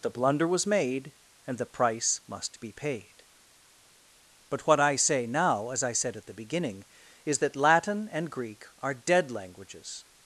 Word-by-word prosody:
The - - -3
blunder 140 +6 +2
was 180 0 +2
made 145 -8 -1 0.3
and 130 -2 -6
the 125 - -4
price 115 -2 +1
must - - -8
be 115 - -12
paid. 135 -1 -8 1.3
But - - -6
what 155 -2 +7
I 145 -1 +5
say 125 -1 +4
now, 155 +2 +1
as 130 +1 -1
I 125 -2 -2
said 115 0 0
at 110 - -16
the - - -16
beginning, 110 - -6 0.4
is 145 -3 +1
that 145 - 0
Latin 170 +9 +4
and 160 +1 -4
Greek 115 -6 -10
are 135 +1 -3
dead 170 +3 +2
languages. 95 -3 -12
135 Hz, 170 wpm, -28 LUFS, 120-160 Hz, 1.3 s, what